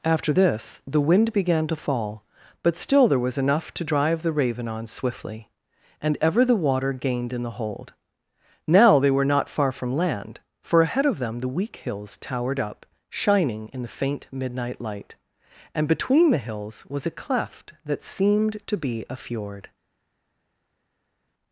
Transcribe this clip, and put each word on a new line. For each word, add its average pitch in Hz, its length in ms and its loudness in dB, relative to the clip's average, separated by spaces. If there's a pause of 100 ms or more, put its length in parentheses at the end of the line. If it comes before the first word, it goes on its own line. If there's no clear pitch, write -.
After 156 300 0
this 147 560 0
the 143 140 2
wind 190 320 4
began 165 340 0
to 156 80 -2
fall, 110 480 -4 (380)
but 170 140 2
still 277 320 4
there 135 120 4
was 123 180 -2
enough 139 360 0
to 170 100 -6
drive 156 380 0
the 165 100 0
Raven 120 360 -2
on 113 180 -6
swiftly. 110 640 -6 (520)
And 151 200 0
ever 180 240 4
the 240 100 4
water 135 380 0
gained 123 400 -2
in 123 80 -4
the 117 160 -6
hold. 107 340 -6 (760)
Now 180 340 8
they 139 120 4
were 139 140 2
not 143 240 2
far 135 220 0
from 127 240 -4
land, 135 440 -4 (220)
for - 200 4
ahead 254 240 2
of 214 120 0
them 120 220 -4
the 127 80 -2
weak 175 300 -4
hills 104 400 -8
towered 131 420 -4
up, 107 260 -6 (240)
shining 127 640 0
in 127 80 -6
the 120 60 -6
faint 139 440 -4
midnight 123 480 -6
light, 104 360 -8 (580)
and 151 140 0
between 285 420 4
the 180 80 4
hills 107 500 -8
was 143 180 -6
a - 60 -2
cleft - 640 -6 (100)
that 147 200 -4
seemed 208 540 0 (100)
to 208 100 -2
be 120 320 -4
a 135 60 -6
fjord. 101 540 -8 (1800)